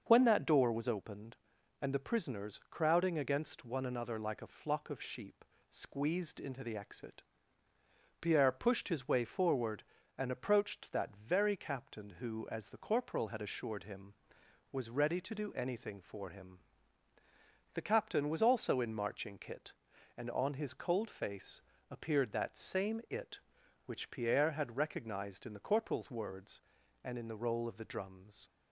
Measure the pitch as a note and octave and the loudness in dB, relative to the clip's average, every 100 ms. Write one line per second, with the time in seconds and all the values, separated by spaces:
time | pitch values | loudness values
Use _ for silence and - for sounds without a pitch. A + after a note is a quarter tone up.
0 | - A#3 B3 G3 C#3 D3 B2 A2+ A2+ G#2+ | 8 8 10 6 6 6 6 4 0 -2
1 | - G#2 A2 - _ _ _ _ C#3 C3+ | -4 -10 -10 -16 _ _ _ _ -2 -2
2 | - A#3 E3 G#2+ G#2 - _ - D#3 E3+ | 0 -2 0 -4 -6 -8 _ 0 4 4
3 | F#3 E3 C#3 C#3+ D#3+ - B2 C3 C3 B2 | 2 0 0 0 0 -10 -4 -2 -2 -2
4 | A#2+ A2 G#2+ G#2 A2 - D3+ D3+ - C#3 | -2 -2 -2 -4 -10 -8 -2 -2 -2 -8
5 | - - G2+ - - _ _ - - C#3 | -6 -8 -10 -14 -20 _ _ -14 -8 0
6 | D3 F3 E3+ - D3 B2+ A#2 G#2+ G2+ - | 0 0 -4 -6 -6 -6 -6 -6 -6 -12
7 | A2+ - _ _ _ _ _ _ _ _ | -12 -16 _ _ _ _ _ _ _ _
8 | _ _ E3 D#3 C3+ C3 A#3+ A#3+ - D3+ | _ _ 4 8 6 6 2 2 0 -2
9 | - B2+ A#2 - F3+ C3+ A2+ G#2 - _ | 2 2 2 2 4 4 2 -4 -10 _
10 | _ - B2+ B2+ - G#3 G3+ - - B2 | _ -6 -4 -2 4 4 4 -8 -4 -2
11 | F2 G2+ G#2+ F#3 G#3 G3+ - C3+ - - | -2 -6 0 2 2 0 -4 -6 -6 -10
12 | G#2 F2 A#2+ A2 - A2+ - - - A#3 | -10 -6 -4 -4 -4 -6 -6 -14 0 0
13 | - D3 G#2+ G#2+ G#2 - A#2+ G#2 G#2+ G2 | 0 -2 -2 -2 -6 -4 -4 -6 -6 -10
14 | G2 - _ - - _ _ C3+ A2+ B2+ | -12 -20 _ -20 -20 _ _ -6 -4 0
15 | D3+ F3 - G#3 G#3+ - B2+ A#2 A#2 G2+ | 2 0 -4 -6 -4 -2 -4 -4 -6 -10
16 | - G#2+ F#2+ F#2 F#2 F#2 _ _ _ _ | -10 -8 -8 -8 -14 -18 _ _ _ _
17 | _ _ _ _ - _ _ - - A3 | _ _ _ _ -20 _ _ -10 2 2
18 | - D#3 D3 D#3+ A3+ B3 - C3 A#2 A2 | 2 -2 0 2 4 4 2 2 2 0
19 | G#2 - A2+ G2+ - - - - _ - | -2 -4 -10 -10 -10 -10 -10 -18 _ -20
20 | - - A#2+ B2+ C#3 C3+ C#3+ - - F3+ | -18 -8 -4 0 0 -2 -6 -6 0 0
21 | A3+ - G#2+ G2+ - - _ _ _ C3 | 0 -4 -6 -4 -8 -10 _ _ _ -10
22 | - D3 B2 A2 G2+ - - F#3+ G3+ A3 | 2 2 2 0 -2 -2 0 0 0 -4
23 | - A2+ G2+ - _ _ _ _ - A#2 | -4 -6 -6 -14 _ _ _ _ -10 -8
24 | - - A#2 C3 D#3 D3 B2+ A#2 D3+ D#3 | -8 -2 2 4 2 0 -4 -2 -2 -2
25 | A2+ G2 G2+ F#2+ A#2+ G#2 - A2+ - C3 | -4 -4 -4 -6 -10 -10 0 0 2 -4
26 | - A#2 G2+ F#2+ G2 - _ _ _ _ | -2 -4 -4 -6 -12 -18 _ _ _ _
27 | B2+ B2 A2+ A2 A#2+ A#2 A#2 G#2 A2 A2 | -8 -6 -6 -2 0 0 -2 -6 -6 -6
28 | F#2+ F#2+ G2+ - - _ _ | -6 -14 -18 -18 -20 _ _